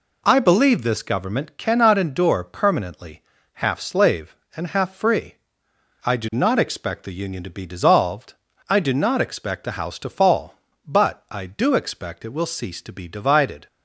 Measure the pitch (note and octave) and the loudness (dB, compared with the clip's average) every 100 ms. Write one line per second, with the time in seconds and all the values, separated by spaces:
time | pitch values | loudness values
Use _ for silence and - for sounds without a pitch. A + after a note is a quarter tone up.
0 | _ _ - C4 A3 F#3+ C#4 G3+ A#2 G#2+ | _ _ 2 4 6 6 4 2 0 -2
1 | - G2+ F#2+ A2 D#3 - - A#3 A3+ G#3 | -2 -4 -2 -4 -6 -6 -2 4 4 4
2 | E3+ C3+ F3+ G2+ F2 - G3+ D#3+ F#2 - | 0 2 2 2 -2 0 2 2 -4 -10
3 | E2+ D2+ _ _ _ - A2+ F#2 - F#3 | -16 -16 _ _ _ -4 -2 -2 -4 2
4 | G3 F2 D#2 _ _ - F3 G3 F#3 - | 2 2 -8 _ _ -10 -4 -2 -4 -2
5 | A3 G3+ - _ _ _ _ _ _ _ | 0 0 -4 _ _ _ _ _ _ _
6 | - B2 A2 A#2 F#3+ B3 D#3+ - - F2+ | -2 -2 -2 0 0 2 0 -2 -6 -6
7 | - F#2 G2 F#2 F2+ F#2 F2 F2+ D3 F3 | -8 -8 -6 -6 -8 -10 -10 0 4 4
8 | F2+ G#2 - _ _ _ - G3 C#3+ C3 | 2 -6 -14 _ _ _ -2 0 0 0
9 | G3+ C4 - - G#2 F#2+ - G2 E2+ - | 0 0 -4 -6 -8 -6 -8 -6 -8 -8
10 | - - F#3+ G2+ D#2 _ _ _ - E3 | -12 2 2 2 -4 _ _ _ -2 2
11 | G3 - _ G2+ F#2 G2 C4+ A#3 - - | 2 -2 _ -10 -10 -2 0 0 -2 -10
12 | F2 E2 A2+ C#3 E3 - G#2 E2+ - F#2 | -12 -10 -10 -6 -6 -6 -8 -8 -14 -12
13 | F2 G#2 A#2 D3+ C3 D2 - _ | -12 -4 2 2 2 -6 -18 _